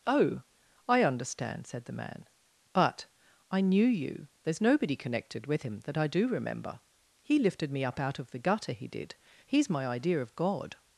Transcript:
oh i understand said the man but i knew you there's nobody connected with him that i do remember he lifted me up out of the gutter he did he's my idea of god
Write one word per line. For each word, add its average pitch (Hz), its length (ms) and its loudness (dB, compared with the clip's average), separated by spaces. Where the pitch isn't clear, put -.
oh 226 340 2
i 247 140 6
understand 127 640 -2
said 120 180 -10
the 127 80 -10
man - 320 -10
but - 320 4
i 190 100 2
knew 190 240 6
you 180 440 -2
there's 160 160 -2
nobody 226 360 4
connected 113 500 -6
with 147 180 -2
him 107 200 -8
that 147 180 -4
i 156 80 2
do 180 220 2
remember 117 500 -6
he 294 180 2
lifted 165 340 0
me 135 120 -2
up 123 140 -4
out 139 220 -2
of 127 100 -12
the - 80 -10
gutter 180 340 0
he 120 140 -8
did - 300 -10
he's 294 240 2
my 135 180 -2
idea 131 360 0
of - 140 -8
god 175 400 -2